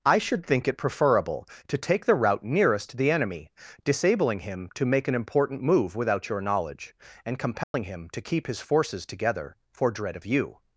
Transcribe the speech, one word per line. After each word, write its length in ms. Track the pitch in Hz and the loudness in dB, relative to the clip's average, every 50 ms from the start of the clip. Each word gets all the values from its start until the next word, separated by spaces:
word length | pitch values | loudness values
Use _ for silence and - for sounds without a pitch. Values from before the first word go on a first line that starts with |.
| _ | _
I 120 | 139 165 | 4 4
should 260 | 220 - - 262 185 - | 4 2 0 -4 -4 2
think 240 | - 143 127 - | 2 0 2 2
it 120 | 139 123 - | 0 -2 0
preferable 680 | - 131 - - 156 139 120 104 85 85 78 62 - - - - _ | -4 -4 0 4 4 6 6 4 4 0 -6 -6 -8 -14 -20 -20 _
to 100 | - - | -6 -6
take 280 | 135 - - 180 208 - | -4 0 0 0 2 4
the 100 | - 214 | 2 2
route 280 | 139 113 104 101 - - | 4 4 2 2 2 -2
nearest 540 | 107 139 190 202 139 107 101 - - - | -2 0 2 4 4 2 0 -2 -8 -4
the 140 | 120 135 143 | 0 0 2
enemy, 400 | 160 165 123 98 87 78 76 - _ - - - - - _ | 2 0 -2 -2 -4 -8 -12 -16 _ -20 -20 -20 -20 -4 _
disabling 560 | 143 139 - - 180 226 202 170 123 107 92 | 0 0 2 2 2 2 4 2 0 0 -2
him 300 | - 104 95 92 92 92 - | -6 -8 -8 -8 -10 -10 -4
to 100 | - 139 | -2 0
make 240 | 123 131 135 131 | 2 2 2 2
an 60 | - 127 | 0 -2
important 500 | 120 110 - - 147 143 - 135 - | -2 -4 0 2 2 2 2 -2 -4
move 360 | 127 143 185 160 104 90 90 | 0 2 2 2 2 0 -4
without 340 | 110 120 113 101 98 - - | -2 0 0 0 0 -2 -4
your 100 | 110 101 | -6 -4
knowledge, 540 | 98 101 101 98 85 76 69 - - - _ _ - - - - _ | -2 0 0 0 -2 -4 -10 -14 -18 -20 _ _ -20 -20 -20 -12 _
and 100 | 117 127 | -8 -6
compelling 500 | - - 123 110 - - _ - 131 104 | -4 -4 -4 -4 -6 -8 _ -4 -6 -6
him 220 | 92 98 87 82 82 | -6 -10 -12 -12 -10
to 100 | - 120 | -12 -12
keep 240 | - - 165 160 - | -6 -4 -4 -4 -2
his 140 | - 117 - | -4 -8 -8
forces 480 | - - 147 156 151 - - 92 - | -2 2 2 2 2 0 -6 -10 -10
together 480 | - - 95 107 113 113 87 73 71 - _ _ _ | -12 -8 -2 -2 -2 -2 -2 -8 -12 -14 _ _ _
for 180 | _ - 135 120 | _ -2 -2 -2
dread 260 | 107 107 104 92 82 | 0 -2 -6 -6 -6
of 80 | 87 85 | -8 -4
you. 360 | 98 123 139 101 64 - _ _ _ _ | -2 0 0 0 -2 -8 _ _ _ _